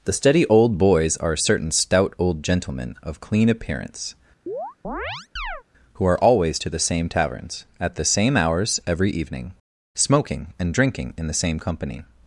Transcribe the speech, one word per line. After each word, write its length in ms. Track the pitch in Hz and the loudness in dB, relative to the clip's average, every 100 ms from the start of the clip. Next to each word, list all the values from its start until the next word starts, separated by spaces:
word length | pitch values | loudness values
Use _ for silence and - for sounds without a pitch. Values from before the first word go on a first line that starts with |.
The 80 | - | -4
steady 340 | - 139 160 156 | 2 4 4 6
old 320 | 110 120 90 | 6 6 4
boys 360 | 95 85 80 - | 6 6 2 0
are 180 | 82 | -2
certain 340 | 78 - 104 80 | 0 0 0 0
stout 460 | - - 92 98 - | -2 2 2 2 0
old 240 | 90 80 | 0 0
gentlemen 540 | 76 90 - 65 62 - | 0 -2 -2 -8 -8 -10
of 180 | - 76 | -12 -12
clean 280 | - 104 113 | -2 2 2
appearance, 680 | 113 - 69 - - - - _ _ 349 494 807 1077 202 302 554 855 - 1077 1047 640 _ _ _ | 2 -4 -6 -8 -12 -14 -14 _ _ -10 -8 -10 -12 -10 -8 -8 -12 -12 -8 -6 -8 _ _ _
who 120 | - 92 | 0 2
are 160 | 90 | 4
always 380 | 95 101 82 - | 4 4 2 -2
to 120 | - | -6
the 120 | 80 | -4
same 260 | - 85 85 | -2 -2 0
taverns, 580 | 87 76 62 - - - _ | 0 0 -4 -12 -16 -18 _
at 160 | 87 | -6
the 80 | - | -2
same 320 | 76 - 117 | -2 2 2
hours 460 | 135 82 82 107 - - | 2 2 0 -2 -4 -4
every 240 | 85 92 | 0 0
evening, 420 | - 78 65 60 - _ _ _ | -2 -6 -8 -10 -16 _ _ _
smoking 540 | - - 143 - 67 - - | -4 2 2 0 -8 -8 -4
and 160 | 90 | -2
drinking 400 | - 135 - 62 - | 2 0 0 -10 -6
in 120 | 78 | -6
the 60 | |
same 260 | - 87 80 | -2 -2 -2
company. 420 | - 80 69 64 - _ | -4 -6 -8 -10 -16 _